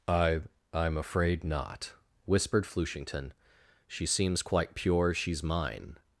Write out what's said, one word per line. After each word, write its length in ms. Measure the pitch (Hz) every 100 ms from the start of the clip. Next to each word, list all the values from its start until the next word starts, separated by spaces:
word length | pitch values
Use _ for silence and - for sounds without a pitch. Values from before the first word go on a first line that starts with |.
| -
"I 340 | 87 82 80 76 _ _
I'm 240 | 85 82 78
afraid 460 | 73 87 87 85
not," 500 | 80 73 - - - - _ _
whispered 400 | - 98 - 107
Flushington; 680 | 98 - 80 73 69 71 67 - _ _ _ _ _
"she 180 | -
seems 360 | 85 - 95 87
quite 320 | - 90 85
pure 380 | - 95 87 87
she's 300 | 85 - 78
mine." 540 | 78 85 69 52 50 - _ _